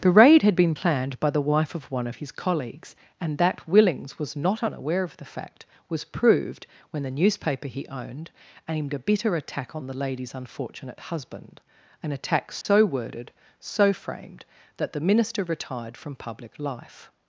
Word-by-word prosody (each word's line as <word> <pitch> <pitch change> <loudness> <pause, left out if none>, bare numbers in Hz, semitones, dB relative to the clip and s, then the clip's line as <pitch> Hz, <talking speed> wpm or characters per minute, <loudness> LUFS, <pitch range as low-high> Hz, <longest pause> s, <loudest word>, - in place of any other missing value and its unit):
The 185 - +6
raid 260 - +11
had 210 -3 +5
been 175 -2 +4
planned 140 -6 -1
by 150 - +2
the 150 - +1
wife 150 +3 +1
of 145 -6 -8
one 125 -2 -2
of 120 - -7
his 145 -4 -9
colleagues, 160 -3 -4 0.2
and 155 -4 -3
that 175 +1 +1
Willings 180 -7 +4
was 150 -1 -6
not 195 - 0
unaware 185 -4 -1
of 180 - -8
the - - -14
fact, - - -12 0.2
was - - -4
proved - - +2 0.2
when 150 - -4
the 135 - -4
newspaper 155 -2 0
he 135 +1 -8
owned 135 +4 -10 0.4
aimed 155 -3 -3
a 145 - -2
bitter 210 - +1
attack 145 -3 -7
on 155 -4 -8
the 135 0 -8
lady's 130 -2 -5
unfortunate 125 0 -9
husband, 160 -6 -10 0.4
an 155 - -4
attack 145 +1 -1
so 205 +1 +4
worded, 120 - -5 0.3
so 200 -2 +3
framed, 120 - -11 0.3
that - - -4
the 150 - -3
Minister 210 +4 +2
retired 125 -8 -6
from 145 -2 -11
public 115 -1 -12
life. 140 -5 -9
150 Hz, 175 wpm, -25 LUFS, 130-180 Hz, 0.4 s, raid